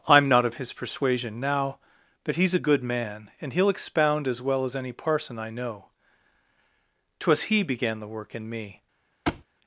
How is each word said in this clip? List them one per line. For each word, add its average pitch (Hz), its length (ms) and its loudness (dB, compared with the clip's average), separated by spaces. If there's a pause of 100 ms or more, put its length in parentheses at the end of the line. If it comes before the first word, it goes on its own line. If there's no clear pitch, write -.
I'm 143 200 8
not 123 180 6
of 117 100 -2
his - 180 -8
persuasion 120 640 -2
now, 139 380 -2 (460)
but 139 120 -2
he's 180 200 2
a 175 40 4
good 143 220 4
man, 117 480 -4 (100)
and 135 140 -8
he'll 185 160 4
expound 151 580 0
as 123 140 -2
well 131 240 0
as 127 100 -6
any 127 160 -6
parson 147 460 -2
I 110 140 -8
know. 113 380 -8 (1300)
'Twas 156 240 2
he 214 180 2
began 120 380 -2
the 107 80 -12
work 110 260 -12
in 110 160 -8
me." 110 320 -10 (840)